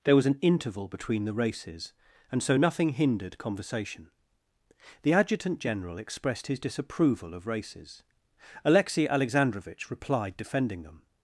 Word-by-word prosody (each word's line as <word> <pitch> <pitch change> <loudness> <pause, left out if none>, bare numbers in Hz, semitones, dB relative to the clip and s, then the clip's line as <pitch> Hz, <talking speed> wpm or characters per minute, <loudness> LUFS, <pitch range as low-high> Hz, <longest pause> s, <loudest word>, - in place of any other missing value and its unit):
There 140 - +8
was 135 -1 +7
an 140 0 +3
interval 115 - +2
between 110 +1 -3
the 105 - -3
races, 110 -8 -4 0.4
and 125 -1 0
so 135 +1 +4
nothing 165 +2 +4
hindered 125 -10 0
conversation. 105 -5 -7 0.9
The 150 +2 +4
adjutant 205 -3 +2
general 95 -8 -4
expressed 125 +3 -5
his 135 -2 -2
disapproval 135 - 0
of 90 0 -13
races. 110 -2 -8 0.6
Alexey 160 -1 +5
Alexandrovitch 135 -7 0
replied 105 -9 -3
defending 110 -7 -3
them. 80 -1 -21
120 Hz, 135 wpm, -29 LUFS, 100-140 Hz, 0.9 s, There